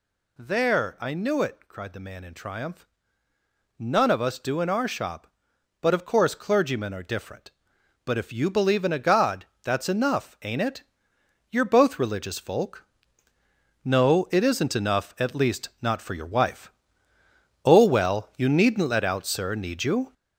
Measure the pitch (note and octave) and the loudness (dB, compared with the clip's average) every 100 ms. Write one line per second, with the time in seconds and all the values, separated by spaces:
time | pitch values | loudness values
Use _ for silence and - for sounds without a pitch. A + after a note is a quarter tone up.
0 | _ _ _ - A#2+ G#3 B3+ F#3+ G#2 - | _ _ _ -20 -4 0 2 2 0 -6
1 | B2 D#3 A3+ D4+ F#3 - _ - G2 F#2 | -6 -4 -2 -2 -2 -6 _ -14 -12 -12
2 | F#2+ F#2 F2+ E2 G#2 G2 D3 F3 _ _ | -14 -14 -16 -12 -10 -8 -8 -12 _ _
3 | _ _ _ _ _ _ _ _ A#2 F3 | _ _ _ _ _ _ _ _ -2 2
4 | C4 C#3 B2 - - D3+ F3 G3+ B3+ - | 2 2 0 -4 -6 -4 -2 -2 -4 -6
5 | F#2+ E2+ _ _ _ _ _ _ E3 F3 | -8 -8 _ _ _ _ _ _ 0 0
6 | - A#3 E3 - - G#3 D3 B2 G#2 F#2+ | 0 2 2 -2 0 0 0 -4 -6 -10
7 | E2+ A2 - - - _ _ _ _ _ | -6 -8 -8 -20 -20 _ _ _ _ _
8 | - A2+ - A2+ E3+ G3+ G3 G3+ F#3 D#3 | -4 -4 -4 -4 -2 2 2 2 0 0
9 | E3+ G#3+ C#3+ F#2+ - _ - B2+ - G3+ | 2 4 2 -2 -14 _ -4 -2 -2 -2
10 | C#4 B3 - _ G#2 A#2+ B3 C4 _ _ | 0 -2 -6 _ -6 -4 -4 -6 _ _
11 | _ _ _ _ _ A#3 A#3 A#3 C#4 - | _ _ _ _ _ -2 4 6 4 2
12 | A#2 G#2 G2 - - G2+ F#3 - _ _ | -2 -2 -6 -10 -6 -6 -6 -10 _ _
13 | _ _ _ _ _ _ _ _ C3 C3 | _ _ _ _ _ _ _ _ 0 2
14 | B2+ E3+ F3+ F3+ B3+ B3+ C#3+ A#2 G#2 G2+ | 4 4 2 0 0 0 -2 0 0 0
15 | - - B2 C#3+ C3 G#2 - _ A#2 A2 | -2 -6 -6 0 -2 -2 -10 _ -4 -4
16 | - F2 D#2+ A2+ G#2+ - - _ _ _ | -6 -10 -4 0 0 -2 -20 _ _ _
17 | _ _ _ _ _ _ C3+ F3+ A3+ A#2+ | _ _ _ _ _ _ 6 8 8 4
18 | F2+ G2+ - - B2+ D3+ A#3 G#3 D3+ A#2 | 0 -2 -6 -4 0 4 2 2 0 0
19 | G2 F#2+ - - F#2+ G#2+ F2+ E2+ B2+ A3 | 0 -2 -6 -6 -4 -6 -6 -6 -2 -2
20 | C4 _ _ | -4 _ _